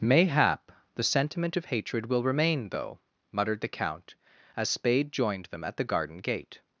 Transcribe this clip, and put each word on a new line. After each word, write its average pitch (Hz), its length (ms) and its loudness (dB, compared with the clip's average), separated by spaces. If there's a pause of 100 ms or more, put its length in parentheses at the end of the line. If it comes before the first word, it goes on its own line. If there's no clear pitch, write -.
"Mayhap 139 680 4 (240)
the 117 80 -2
sentiment 165 520 0
of 170 100 -2
hatred 113 420 -2
will 123 160 2
remain, 139 460 0
though," 64 280 -6 (340)
muttered 104 300 0
the 113 60 -4
Count, 82 480 -6 (400)
as 110 120 0
Spade 139 440 2
joined 104 400 0
them 82 120 -8
at 85 140 -6
the 135 80 -2
garden 82 360 -2
gate. 101 380 -6 (200)